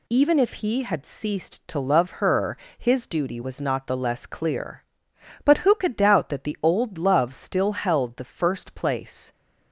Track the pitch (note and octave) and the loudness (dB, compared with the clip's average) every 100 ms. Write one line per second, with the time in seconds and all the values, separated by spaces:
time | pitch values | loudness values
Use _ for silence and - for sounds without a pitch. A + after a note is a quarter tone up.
0 | _ A#3+ C#4+ D#4+ A#3+ - G#3+ A#3+ A#3 D#3 | _ 2 4 4 2 -2 -4 -2 -4 -6
1 | - - G#3+ G3+ - - - D3+ C3 D3+ | -4 -4 -2 -4 -4 -8 -6 -6 2 2
2 | F3+ - G3 B2+ F#2+ A#2+ - - A#3+ B3+ | 2 -2 0 2 0 -6 -16 -4 0 0
3 | - D#3+ C#3 A#2+ B2+ B2+ C#3+ C3+ - C3 | 0 -4 -4 -6 -8 -6 -4 -4 -2 -2
4 | B2+ A#2+ - - E3 C3+ - - _ _ | -2 -2 -6 -4 -2 -2 -6 -12 _ _
5 | _ _ - - - D4 F#4+ G#4+ F4 A3+ | _ _ -20 -2 2 4 4 4 2 2
6 | G3+ F#3+ - C3+ - - E3 F#3 A#3+ E3+ | 4 4 2 -6 -6 0 2 2 -2 0
7 | F#3 F3 B2 C3+ - F#3 G3 G3+ G3+ D#3 | 2 2 2 -2 -2 0 0 -2 0 0
8 | B2 - C3 - F3 F#3+ - - D#3 A#2+ | 0 -6 -14 -2 -2 -2 -8 -4 -2 -2
9 | F#2+ - - _ _ _ _ | -4 -6 -6 _ _ _ _